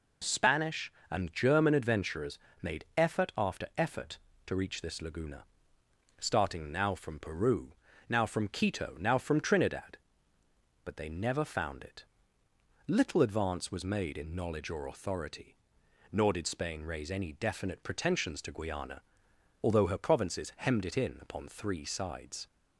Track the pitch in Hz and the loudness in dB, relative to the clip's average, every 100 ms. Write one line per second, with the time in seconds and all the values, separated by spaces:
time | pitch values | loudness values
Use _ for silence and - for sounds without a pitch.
0 | _ _ - - 127 143 160 - - _ | _ _ -4 4 6 6 2 -4 -8 _
1 | - 85 87 - 127 151 156 147 113 110 | -6 -4 -2 2 6 8 8 6 4 2
2 | 87 78 73 - - - 87 78 - - | 2 -4 -6 -8 -20 -10 -6 -6 -2 2
3 | 165 - 185 - 98 - - - 160 - | 2 2 -2 0 -2 -2 -6 -2 -2 -2
4 | - - _ _ - 92 95 - 82 - | -10 -14 _ _ -2 0 0 -4 -8 -8
5 | 80 82 78 69 - _ _ _ _ _ | -8 -6 -8 -10 -16 _ _ _ _ _
6 | _ _ - 117 95 87 76 82 101 90 | _ _ 2 4 4 0 -6 0 0 0
7 | - 76 80 80 120 95 65 - _ - | -6 -10 -8 2 4 2 -2 -18 _ -20
8 | - 117 110 113 104 - 208 - - 69 | -2 0 2 0 -2 0 0 0 -8 -2
9 | 101 127 - 151 - 202 104 67 - - | 2 2 2 0 4 4 4 0 -10 -20
10 | _ _ _ _ _ _ _ _ - - | _ _ _ _ _ _ _ _ -12 -8
11 | 78 82 113 135 151 - 78 65 - - | -8 -2 0 0 -2 -2 -4 -8 -14 -18
12 | - _ _ _ _ _ _ _ - 202 | -20 _ _ _ _ _ _ _ 0 2
13 | 269 180 120 104 95 87 - 87 92 104 | 2 4 4 4 2 0 -4 -4 -2 -2
14 | 85 73 78 87 87 78 73 80 69 - | -2 -4 -6 -4 -4 -6 -6 -6 -8 -8
15 | - 92 73 - - _ _ _ _ _ | -4 -4 -4 -10 -18 _ _ _ _ _
16 | - 98 104 90 80 - 87 78 78 78 | -4 4 4 4 -4 -4 -6 -4 -6 -6
17 | 76 95 90 73 110 - 98 - - 98 | -4 -4 -4 -2 -4 -2 -6 -6 -8 -2
18 | 170 180 - 71 - 76 80 76 65 67 | 0 0 -2 -8 -10 -8 -6 -6 -8 -12
19 | _ _ _ _ _ _ 120 107 92 95 | _ _ _ _ _ _ 4 6 4 0
20 | - 151 92 - 76 - 139 117 90 - | 2 2 2 -4 -8 -4 0 2 0 -2
21 | 110 65 - 76 69 - 104 87 71 - | -2 -4 -10 -10 -10 -6 -4 -4 -4 -6
22 | 92 65 64 - - _ _ | -6 -8 -10 -12 -12 _ _